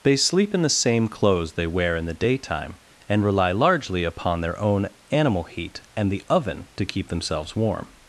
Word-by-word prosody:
They 140 -1 +6
sleep 185 +9 +3
in 180 - +2
the 140 -2 +4
same 115 -2 +3
clothes 90 -7 +1
they 85 -1 -2
wear 85 0 0
in 85 0 -4
the 85 -1 -6
daytime, 125 +9 -2 0.3
and 105 0 +2
rely 100 -3 +3
largely 125 - +2
upon 85 0 -2
their 85 +1 -4
own 100 -1 +1 0.2
animal 135 - +2
heat 85 0 -10
and 100 -3 0
the 100 - -4
oven - - 0
to - - -3
keep - - -5
themselves 85 -1 -4
warm. 110 -3 -2
100 Hz, 195 wpm, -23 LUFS, 85-125 Hz, 0.3 s, They